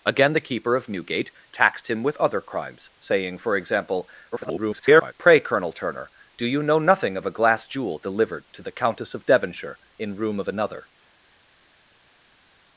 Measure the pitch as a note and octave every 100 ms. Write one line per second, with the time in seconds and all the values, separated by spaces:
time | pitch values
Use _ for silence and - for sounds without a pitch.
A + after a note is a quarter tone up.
0 | - A#2 C#3 D#3 - A#2 A#2+ B2+ B2 F#2+
1 | D#2+ E2+ - - - - A2+ - - A2
2 | C3 - D#3+ G2+ - F#2 C#2 B1 - _
3 | - G2 F#2 F2+ A#2 G2+ F2 G#2+ F2+ F#2
4 | - - - - - D#2 G#2+ - - D#3
5 | C3 - F3 D#3 - A2 F2 - F#2 C2+
6 | C#2 - - - A#2 C#3 D3+ D#3 D#3 F#3
7 | G#2+ F#2+ F#2+ F2 A2+ A2+ - C#3 A2 D2+
8 | G2 G2 A2 D#2+ - - F#2+ - B2 G#2+
9 | A2 A#2 - B2+ F#2+ F2 D#2 - _ -
10 | G#2+ G2 A2 G2+ F#2+ G2 G#2 C2+ - _
11 | _ _ _ _ _ _ _ _ _ _
12 | _ _ _ _ _ _ _